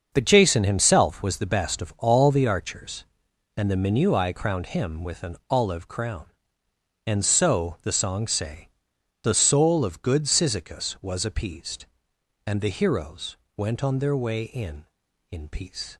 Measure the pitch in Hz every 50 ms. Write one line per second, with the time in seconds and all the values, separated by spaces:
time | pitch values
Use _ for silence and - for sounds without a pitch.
0 | _ _ _ 139 117 - 208 202 190 - - 117 98 101 101 92 - - 190 170
1 | 98 80 - - - 98 - - 107 92 110 98 85 - - - 90 - - _
2 | - 117 117 127 139 143 139 143 131 117 98 90 - - - - - - - -
3 | - _ _ _ _ _ _ _ _ _ _ - 101 101 98 95 95 98 104 123
4 | 175 202 151 101 92 90 87 - - 110 95 90 87 - - 180 123 85 80 78
5 | 85 87 85 - - 87 87 - _ _ 131 127 117 98 87 85 - - - -
6 | 117 117 110 80 80 - _ _ _ _ _ _ _ _ _ _ _ _ _ _
7 | _ 110 107 101 95 - - - 180 170 123 90 85 85 82 _ _ 107 - -
8 | - 95 92 101 113 - - - 87 73 73 - - _ _ _ _ _ _ _
9 | _ _ _ _ - 120 104 - - - 143 143 156 165 170 160 123 92 - -
10 | - 123 131 151 151 139 - - 175 147 104 90 - - 82 - - - - -
11 | - 95 92 92 98 110 - - - 98 80 71 - - - - - _ _ _
12 | _ _ _ _ _ _ _ _ _ 107 104 104 101 104 - - 202 196 131 92
13 | 78 76 - - - - - _ _ _ _ - 101 107 120 - 139 135 131 131
14 | 139 143 143 135 123 113 110 110 113 110 - 131 110 85 73 73 78 _ _ _
15 | _ _ _ _ _ _ - 80 76 76 - - 95 - - - - - -